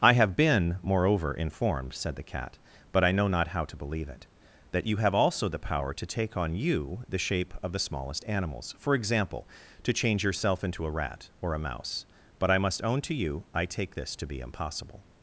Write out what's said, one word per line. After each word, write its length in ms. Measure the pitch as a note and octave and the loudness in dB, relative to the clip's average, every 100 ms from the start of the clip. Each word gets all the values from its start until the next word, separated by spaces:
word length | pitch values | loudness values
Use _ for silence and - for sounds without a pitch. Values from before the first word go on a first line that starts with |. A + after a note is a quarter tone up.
"I 100 | A#2 | 8
have 220 | B2 G#2+ | 8 4
been, 420 | F#2 D#3 A#2 E2+ F2 | 4 4 4 4 0
moreover, 500 | F#2 F#2+ F#2 G#2 D#2 | 2 4 4 4 0
informed," 600 | - D#2+ - A2+ C#2+ C2 | -2 -4 -2 -2 -2 -6
said 220 | - D#2+ | -8 -8
the 80 | C#2 | -8
Cat, 340 | - C2+ B1+ - - - - | -8 -8 -10 -14 -20 -20 0
"but 120 | F#2+ | 4
I 80 | F2+ | 6
know 160 | F#2+ G2+ | 4 4
not 220 | F2+ D#2+ | 2 0
how 160 | F2 | -2
to 120 | D2+ C#2+ | -4 -6
believe 320 | C#2+ D#2+ C#2+ | -6 -6 -6
it, 160 | B1 - _ - - - | -10 -18 _ -20 -20 -2
that 160 | F2+ G#2+ | -2 0
you 100 | G#2 | 2
have 160 | G#2+ | 4
also 340 | G2 D3+ - G2+ | 6 4 2 -2
the 120 | D#2+ | -2
power 340 | - D2+ C#2 | -2 -2 -2
to 120 | - E2+ | -4 -6
take 280 | A#2 A2+ | -4 -4
on 200 | - E2 | -2 -2
you 480 | E2+ D#3+ A2+ C#2 F#2+ - | 0 0 0 -2 -8 -6
the 120 | F#2 | -4
shape 340 | - F#2 F2+ - | 0 -2 -2 -6
of 100 | F#2 | -4
the 140 | F2+ | -4
smallest 400 | - C#2+ C2+ C#2+ | -4 -4 -6 -6
animals; 480 | A2 G2+ F2 A#1+ - - | -4 -2 -2 -6 -12 -6
for 160 | C#3+ | 0
example, 520 | C#3 G2+ A2+ F#2+ - - - - - | 0 2 0 0 -6 -10 -20 -20 -6
to 100 | - | -2
change 300 | A#2 A#2+ G#2 | 0 2 2
yourself 400 | G#2 F2+ G#2 F#2 | 0 0 0 0
into 220 | F#2+ - | -2 -4
a 60 | D#2+ | -4
rat 380 | D#2 C2+ G1+ - - | -2 -4 -8 -20 -8
or 140 | F2+ | -4
a 60 | D#2 | -2
mouse; 480 | D#2 A#1 - - - - - _ | -4 -6 -8 -10 -12 -20 -20 _
but 100 | F#2 | 4
I 80 | F#2+ | 4
must 260 | F#2+ - | 4 0
own 180 | A2 C3 | 0 0
to 120 | - | -2
you 320 | D#3 E2 C#2+ - | -2 -2 -4 -4
I 140 | F2 F2+ | -4 -2
take 300 | - F#2+ | -4 -6
this 200 | - C2+ - | -6 -8 -8
to 100 | D2 | -8
be 120 | C#2 | -8
impossible." 720 | B1 - D#2 - - - - _ | -10 -8 -8 -8 -14 -18 -20 _